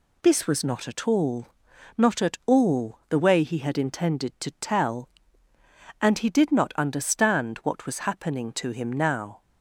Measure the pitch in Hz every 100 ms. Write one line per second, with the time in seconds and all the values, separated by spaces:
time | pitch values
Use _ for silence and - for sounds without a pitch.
0 | _ _ 349 311 - 147 143 123 - -
1 | - 220 143 120 113 _ _ _ - -
2 | 233 - 170 - - 262 226 131 113 -
3 | _ 156 185 180 147 165 139 143 135 -
4 | 170 147 127 _ - _ - 208 131 120
5 | 120 _ _ _ _ _ _ _ - -
6 | 214 208 233 277 311 254 151 - 147 143
7 | - - 220 175 117 113 151 - - -
8 | - 185 170 135 117 - 127 117 117 131
9 | 156 123 104 104 _ _